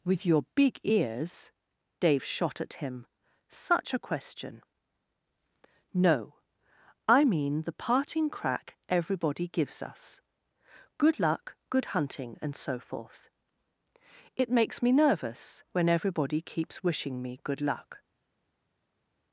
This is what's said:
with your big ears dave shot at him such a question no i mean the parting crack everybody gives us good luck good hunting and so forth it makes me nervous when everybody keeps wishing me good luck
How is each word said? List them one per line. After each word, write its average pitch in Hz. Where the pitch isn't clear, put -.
with 180
your 160
big 277
ears 147
dave 147
shot -
at -
him 127
such -
a 254
question 120
no 160
i 262
mean 156
the 165
parting 277
crack -
everybody 175
gives -
us -
good 302
luck -
good 254
hunting 139
and 143
so 127
forth -
it 247
makes 233
me 247
nervous 233
when 170
everybody 160
keeps -
wishing 139
me 127
good 135
luck 143